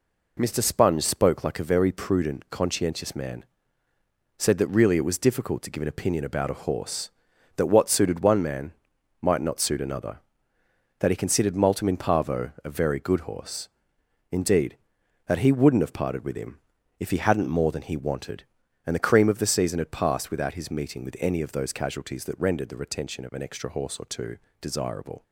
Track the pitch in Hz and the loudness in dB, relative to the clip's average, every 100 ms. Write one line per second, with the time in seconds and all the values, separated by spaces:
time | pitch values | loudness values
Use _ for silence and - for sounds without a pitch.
0 | _ _ _ - 117 - - - 110 80 | _ _ _ -4 -2 0 -2 4 4 4
1 | - - 95 73 80 - 78 90 92 - | -2 4 4 4 -4 -6 0 2 2 0
2 | - 95 76 67 _ - 90 - 85 80 | 0 0 0 -6 _ -4 -4 -2 -4 -4
3 | - 73 65 62 - _ _ _ _ _ | -8 -8 -8 -10 -14 _ _ _ _ _
4 | _ _ _ _ - 92 90 101 110 85 | _ _ _ _ 2 2 4 6 6 4
5 | 73 87 127 - - 67 - 73 76 - | 0 2 0 0 -6 -6 -6 -6 -6 -4
6 | 98 82 71 73 69 69 - 64 50 - | -2 -2 -2 -4 -4 -4 -4 -4 -4 -10
7 | - _ _ _ _ - 82 107 - - | -10 _ _ _ _ -2 6 6 6 2
8 | 98 85 98 107 80 67 71 _ _ _ | 4 4 4 4 0 -4 -10 _ _ _
9 | _ _ 87 82 80 - - 71 67 67 | _ _ 0 2 0 -2 -2 -2 -2 -6
10 | 53 - _ _ _ _ _ _ _ _ | -8 -14 _ _ _ _ _ _ _ _
11 | 95 92 95 - 101 92 98 98 101 92 | 0 0 0 2 2 4 2 2 -2 -2
12 | - 82 73 64 62 - 76 73 80 69 | 2 0 2 -4 -6 -10 -12 -2 -2 -2
13 | - 90 - 50 - - - _ _ _ | 0 -2 -2 -12 -10 -12 -12 _ _ _
14 | _ _ _ 90 90 92 65 - _ _ | _ _ _ -4 2 2 2 -8 _ _
15 | _ _ - 87 131 135 139 120 76 - | _ _ -4 2 4 6 6 6 0 -2
16 | 67 65 71 57 55 67 _ _ _ _ | -4 -4 -8 -8 -12 -14 _ _ _ _
17 | 98 85 107 107 69 82 80 78 - 78 | -4 0 4 4 2 2 2 0 -6 -6
18 | 69 67 - 50 _ _ _ _ - 82 | -4 -6 -8 -14 _ _ _ _ -4 -2
19 | - 113 107 101 104 - 90 85 78 - | 6 6 6 4 0 2 2 0 -6 0
20 | 87 64 - 73 71 87 73 76 71 - | 0 0 -4 -6 -4 -6 -8 -6 -6 -8
21 | 64 - 92 87 71 71 65 - 69 69 | -12 -4 -2 0 -2 -4 -6 -4 -6 -6
22 | - 65 - - 92 82 64 62 71 - | -10 -10 -8 -2 0 0 -6 -10 -8 -8
23 | 67 - 64 65 69 - - - 69 - | -8 -10 -10 -10 -10 -8 -8 -6 -8 -10
24 | - - 58 58 _ _ 76 73 62 50 | -12 -10 -10 -12 _ _ -8 -6 -6 -8
25 | - - _ | -12 -16 _